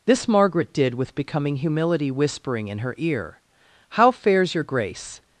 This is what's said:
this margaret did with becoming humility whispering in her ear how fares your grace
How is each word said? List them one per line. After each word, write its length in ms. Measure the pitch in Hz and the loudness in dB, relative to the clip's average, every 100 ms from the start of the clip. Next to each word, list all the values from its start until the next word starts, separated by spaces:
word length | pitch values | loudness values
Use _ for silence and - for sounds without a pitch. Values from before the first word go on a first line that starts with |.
| - | 2
this 200 | 254 - | 2 4
margaret 460 | 208 202 170 - | 4 4 2 -2
did 220 | - 131 | 0 0
with 180 | 120 131 | 0 -6
becoming 440 | - 143 156 143 139 | -6 -4 -4 -2 -4
humility 520 | 160 156 165 165 143 | -2 -2 0 -2 -2
whispering 600 | 131 147 - - 117 104 | -2 -2 -2 -6 -6 -6
in 100 | 104 | -6
her 160 | 123 117 | -8 -6
ear 420 | 165 131 82 - _ _ _ _ _ | -4 -4 -8 -16 _ _ _ _ _
how 200 | - 247 | 4 4
fares 460 | 240 214 190 185 | 4 2 2 2
your 80 | 170 | -2
grace 580 | 147 131 98 - - - _ _ | -2 -2 -2 -8 -16 -18 _ _